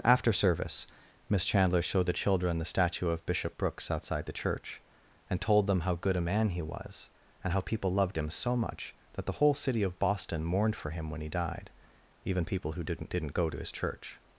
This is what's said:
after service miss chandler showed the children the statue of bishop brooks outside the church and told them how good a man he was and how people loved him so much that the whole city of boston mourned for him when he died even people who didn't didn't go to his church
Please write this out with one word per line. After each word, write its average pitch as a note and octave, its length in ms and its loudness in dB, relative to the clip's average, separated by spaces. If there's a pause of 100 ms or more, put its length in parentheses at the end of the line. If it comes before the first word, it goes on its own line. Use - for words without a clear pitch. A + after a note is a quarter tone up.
after A#2+ 300 4
service - 540 2 (420)
miss G2+ 160 2
chandler F2+ 380 4
showed F#2 240 2
the F2+ 60 0
children F2+ 440 2
the E2 80 -2
statue F2 440 0
of E2 180 -2
bishop - 300 -2
brooks - 340 -2
outside D#2 340 -2
the - 80 -6
church - 480 -4 (480)
and F#2 100 0
told G#2 280 4
them F#2+ 140 2
how F2+ 140 2
good F2+ 220 0
a F2+ 40 2
man G2+ 280 2
he F2 120 -2
was - 480 -8 (340)
and E2+ 100 0
how F#2+ 80 2
people F#2+ 320 -2
loved F#2+ 240 2
him D2+ 120 0
so B2 280 -2
much - 380 -4 (180)
that - 140 -4
the - 60 -2
whole D3 200 4
city A#2+ 300 0
of F#2 160 -2
boston F#2 440 0
mourned G2+ 320 2
for - 140 -8
him D#2+ 220 -4
when D2+ 100 -4
he D#2 80 -6
died E2+ 400 -4 (560)
even F2+ 200 0
people D#2+ 280 -2
who E2 100 -4
didn't - 280 -6
didn't D#2 240 -2
go E2 160 0
to C#2+ 100 -6
his - 120 -6
church - 480 -6 (180)